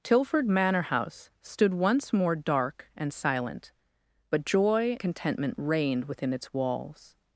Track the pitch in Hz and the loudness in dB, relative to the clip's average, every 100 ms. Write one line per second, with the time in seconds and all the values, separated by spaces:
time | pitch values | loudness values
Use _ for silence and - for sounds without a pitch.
0 | - 233 277 302 240 190 190 185 - 127 | 4 4 4 0 2 2 4 2 0 -2
1 | - - - _ - - 202 180 185 262 | -2 -10 -20 _ -20 2 2 4 2 2
2 | - 202 175 165 156 139 127 - - - | 0 0 2 0 0 0 0 -6 -20 -8
3 | 143 - 147 131 123 - - _ _ _ | -8 -2 -2 0 -4 -8 -16 _ _ _
4 | _ _ _ 151 - 196 202 220 233 240 | _ _ _ -2 2 2 4 2 0 -2
5 | 180 170 160 - 135 - 147 160 143 127 | -4 -4 -4 -2 -4 -4 -2 0 0 -2
6 | 139 135 131 127 - 135 127 123 135 - | -4 -6 -4 -4 -6 -4 -2 -4 -8 -16
7 | - _ _ | -20 _ _